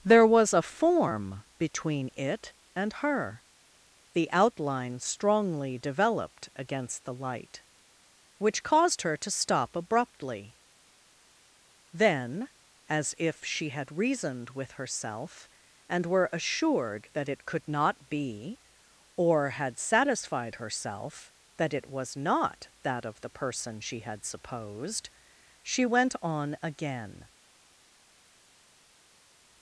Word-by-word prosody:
There 230 +3 +12
was 225 -1 +8
a 170 -4 +6
form 110 - +2 0.2
between 150 -4 -2
it 140 +11 -4 0.2
and 195 +4 -1
her, 290 -1 -2 0.7
the 165 -3 +2
outline 140 - +2
strongly 175 -8 +1
developed 195 - 0
against 135 -2 -6
the 130 - -8
light, 125 -2 -8 0.8
which 215 +2 +2
caused 325 +3 +5
her 165 -3 +1
to 205 - -5
stop 195 - +2
abruptly. 155 - -2 1.4
Then, 170 - +2 0.4
as 155 -2 +1
if 165 -2 -1
she 160 - -2
had 145 0 -8
reasoned 165 - -2
with 135 -1 -8
herself - - -7 0.4
and 175 -1 0
were 180 0 +4
assured 170 - 0
that 145 -1 -3
it 135 - -6
could 160 -1 -4
not 150 -2 +1
be, 145 - -6 0.6
or 160 -5 +4
had 130 -3 -4
satisfied 225 - +2
herself - - -7 0.3
that 155 -3 0
it 135 - -4
was 135 -3 -7
not 140 - 0
that 120 -2 -3
of 110 -2 -10
the - - -9
person 120 -4 -5
she 115 +2 -6
had 105 -2 -10
supposed, 120 - -7 0.5
she 255 - +2
went 250 +1 +4
on 150 -2 -3
again. 140 - -7
150 Hz, 115 wpm, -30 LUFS, 130-200 Hz, 1.4 s, There